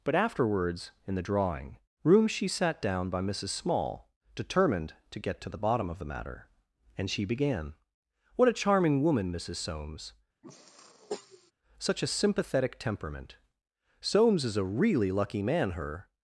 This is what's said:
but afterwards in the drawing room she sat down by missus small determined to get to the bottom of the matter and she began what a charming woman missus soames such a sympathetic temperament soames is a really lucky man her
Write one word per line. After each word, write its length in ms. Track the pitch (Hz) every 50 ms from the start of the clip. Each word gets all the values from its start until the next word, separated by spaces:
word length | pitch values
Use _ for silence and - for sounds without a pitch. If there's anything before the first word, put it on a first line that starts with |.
| _
but 120 | 147 139
afterwards 760 | 170 214 233 - - 127 107 104 95 90 87 87 87 - - _ _ _
in 80 | - 95
the 60 | 92
drawing 560 | 87 98 101 101 98 92 80 67 67 67 65 - _ _ _ _ _
room 240 | 151 185 220 220
she 200 | 208 - - 208
sat 340 | 185 - - 190 165 156 -
down 280 | - 104 92 92 90 92
by 120 | 90 90
missus 300 | 92 101 98 - - 98
small 580 | - - - 180 160 113 78 60 - - - _ _ _ _ _ -
determined 600 | - - - - 180 196 160 107 85 80 78 - _ _ _
to 80 | - 110
get 220 | - 101 90 -
to 80 | - 101
the 80 | 101
bottom 320 | 92 101 107 120 117 101 87
of 100 | 82 95
the 60 | 82
matter 440 | 73 73 60 - 69 62 - - _ _ _ _ _ _ _ _ - _
and 120 | - 98 101
she 140 | - - 101
began 520 | 92 117 120 143 143 127 87 78 73 73 _ _ _ _ _ _ _ _ _ _ _ _
what 140 | - 254 254
a 100 | 226 -
charming 440 | - 202 196 196 180 156 143 135 139
woman 280 | 170 156 110 95 90
missus 280 | 87 85 - - 87 -
soames 540 | - - 80 78 76 76 78 - - - - _ _ _ _ _ - - - - - - - - - - - _ - - 403 - - _ - _ _ _ _ _ _ _ _ _
such 240 | - - 185 -
a 60 | 151 135
sympathetic 720 | - - - 208 196 - 175 - - 135 131 123 - _
temperament 560 | - 120 104 - - 78 71 67 65 - - _ _ _ _ _ _ _ _ _ _ _ _ _
soames 440 | - - - 196 226 240 208 165 135
is 120 | 117 98
a 80 | 104 95
really 480 | 92 101 120 180 233 190 123 101 92
lucky 320 | 95 101 101 - - 104 98
man 280 | 113 151 175 135 98
her 360 | 82 78 71 73 76 90 - _ _ _